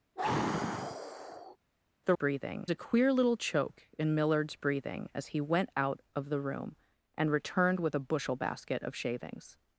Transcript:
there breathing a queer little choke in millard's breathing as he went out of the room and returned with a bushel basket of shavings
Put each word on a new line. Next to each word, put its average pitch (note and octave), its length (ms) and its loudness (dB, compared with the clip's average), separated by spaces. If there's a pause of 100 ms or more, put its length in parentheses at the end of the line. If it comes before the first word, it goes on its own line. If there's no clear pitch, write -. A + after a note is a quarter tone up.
(2000)
there F3+ 100 4
breathing - 560 0
a E3+ 60 0
queer B3 360 4
little B3 280 4
choke - 480 -2 (100)
in D#3 180 2
millard's D#3 400 2
breathing - 600 -2
as - 140 -6
he D3+ 120 -2
went E3 360 0
out C#3 240 0 (140)
of C#3+ 140 -4
the C#3+ 120 0
room C3+ 360 -6 (400)
and D#3 140 2
returned F3+ 500 2
with D#3+ 140 0
a C#3 60 0
bushel C3+ 360 -2
basket - 460 -4
of - 120 -6
shavings - 600 -6 (220)